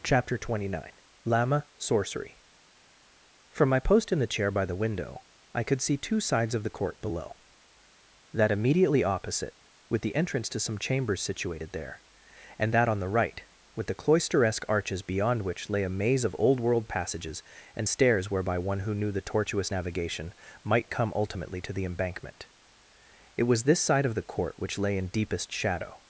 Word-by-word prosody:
CHAPTER 125 Hz, 0 st, +3 dB
twenty 110 Hz, -4 st, -4 dB
nine 90 Hz, -, -7 dB, 0.3 s
LAMA 120 Hz, +6 st, +2 dB
SORCERY -, -, -2 dB, 1.1 s
From 150 Hz, -3 st, +4 dB
my 130 Hz, 0 st, +5 dB
post 205 Hz, -, +4 dB
in 185 Hz, -, +3 dB
the 125 Hz, -, +2 dB
chair 105 Hz, -2 st, 0 dB
by 100 Hz, -1 st, 0 dB
the 90 Hz, -1 st, -5 dB
window 105 Hz, -1 st, -4 dB, 0.3 s
I 120 Hz, -, 0 dB
could 140 Hz, +4 st, +1 dB
see 145 Hz, +3 st, +2 dB
two 220 Hz, +10 st, -1 dB
sides 115 Hz, -, +1 dB
of 110 Hz, -, -2 dB
the 110 Hz, -, -4 dB
court -, -, -5 dB
below; -, -, -6 dB, 1.0 s
that 110 Hz, -1 st, +4 dB
immediately 135 Hz, -, +4 dB
opposite, 95 Hz, -2 st, -2 dB, 0.4 s
with -, -, 0 dB
the -, -, -3 dB
entrance 145 Hz, -7 st, 0 dB
to -, -, -4 dB
some 110 Hz, -1 st, -2 dB
chambers 125 Hz, -4 st, 0 dB
situated -, -, -4 dB
there, -, -, -9 dB, 0.6 s
and 110 Hz, +1 st, 0 dB
that 120 Hz, 0 st, +6 dB
on 110 Hz, -2 st, +1 dB
the 90 Hz, -1 st, -3 dB
right, 115 Hz, +1 st, +1 dB, 0.3 s
with -, -, -5 dB
the -, -, -3 dB
cloisteresque 135 Hz, -8 st, +3 dB
arches 100 Hz, -3 st, 0 dB
beyond 105 Hz, +5 st, 0 dB
which 90 Hz, +1 st, -5 dB
lay 100 Hz, -1 st, +1 dB
a 95 Hz, -, -2 dB
maze 115 Hz, +7 st, +2 dB
of -, -, -1 dB
old 135 Hz, -1 st, +5 dB
world 115 Hz, -1 st, +2 dB
passages 80 Hz, -6 st, -5 dB, 0.3 s
and 110 Hz, -, -2 dB
stairs 105 Hz, -3 st, +4 dB
whereby 95 Hz, -2 st, -1 dB
one 100 Hz, +2 st, -2 dB
who 105 Hz, +1 st, -3 dB
knew 105 Hz, 0 st, -1 dB
the 100 Hz, -1 st, -3 dB
tortuous 100 Hz, -2 st, -1 dB
navigation 90 Hz, -1 st, -4 dB, 0.3 s
might 115 Hz, +3 st, +2 dB
come 120 Hz, -3 st, 0 dB
ultimately 95 Hz, -3 st, -4 dB
to -, -, -7 dB
the 95 Hz, -1 st, -3 dB
Embankment. 90 Hz, 0 st, -6 dB, 0.9 s
It -, -, +4 dB
was 120 Hz, -1 st, +3 dB
this 155 Hz, +5 st, +6 dB
side 140 Hz, 0 st, +4 dB
of 125 Hz, -4 st, 0 dB
the -, -, -2 dB
court -, -, -5 dB
which -, -, -4 dB
lay 100 Hz, -1 st, 0 dB
in 95 Hz, -1 st, -4 dB
deepest 110 Hz, +3 st, -2 dB
shadow. -, -, -3 dB
110 Hz, 180 wpm, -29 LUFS, 95-125 Hz, 1.1 s, that